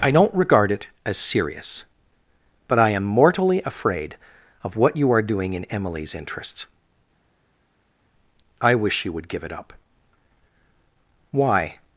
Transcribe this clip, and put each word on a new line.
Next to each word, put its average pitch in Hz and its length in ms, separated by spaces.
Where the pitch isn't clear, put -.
I 147 60
don't 165 240
regard 123 380
it 101 160
as 104 120
serious. - 680
But 117 120
I 113 100
am 98 140
mortally 175 640
afraid 90 500
of 95 120
what 117 220
you 143 160
are 113 100
doing 98 320
in 92 120
Emily's 85 480
interests. - 520
I 120 140
wish 104 300
you 95 60
would 82 160
give 87 160
it 78 80
up." - 220
"Why?" 113 420